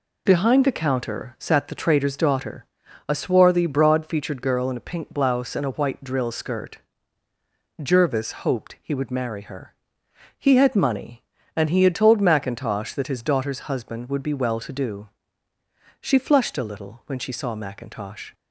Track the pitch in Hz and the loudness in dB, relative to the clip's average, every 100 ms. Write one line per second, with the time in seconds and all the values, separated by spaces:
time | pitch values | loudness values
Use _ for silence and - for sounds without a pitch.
0 | _ _ - 175 208 269 254 - 160 127 | _ _ 2 4 6 4 4 0 0 0
1 | 123 107 123 - - 151 - - - 147 | -2 -8 -10 -14 0 0 0 -4 2 2
2 | 139 135 151 135 113 120 _ _ _ - | 0 0 0 0 -4 -12 _ _ _ -16
3 | - 147 - 185 180 175 170 139 156 156 | -6 -6 2 6 6 6 0 4 4 4
4 | 156 156 139 135 135 127 127 123 - 170 | 0 -6 -4 -4 -2 -2 -2 -6 -6 -8
5 | - 143 135 123 123 135 143 131 143 - | -6 -2 0 0 -4 -6 -4 -2 -4 -4
6 | 127 131 120 - - 113 101 - _ _ | -6 -4 -4 -6 -6 -6 -8 -16 _ _
7 | _ _ _ _ _ _ _ - 135 185 | _ _ _ _ _ _ _ -12 2 4
8 | 175 117 110 - 160 120 - - - 139 | 4 0 -4 -4 -2 -2 -4 -20 -6 -4
9 | 123 127 123 104 101 95 - _ _ _ | -2 -4 -4 -8 -10 -14 -14 _ _ _
10 | _ _ - _ 269 262 269 214 135 107 | _ _ -20 _ 2 4 4 4 0 -2
11 | - 120 _ _ _ - 156 185 185 175 | -8 -18 _ _ _ -2 0 4 4 6
12 | 214 220 190 151 139 120 120 104 107 - | 6 6 4 2 0 -4 -2 -2 -4 -6
13 | 135 127 117 135 135 131 - 131 - 113 | -4 -4 0 0 -2 -8 -6 -6 -6 -10
14 | 123 139 143 139 120 113 - 135 131 101 | -4 -4 -4 -2 -2 -2 -6 -4 -4 -6
15 | 107 _ _ _ _ _ _ _ _ _ | -14 _ _ _ _ _ _ _ _ _
16 | - 262 - 294 - - 110 101 101 110 | 0 0 4 2 2 -6 -6 -8 -12 -16
17 | - 131 - - 131 107 101 101 107 - | -8 -8 -6 -6 -6 -6 -8 -10 -14 -10
18 | 98 101 - _ _ | -10 -12 -16 _ _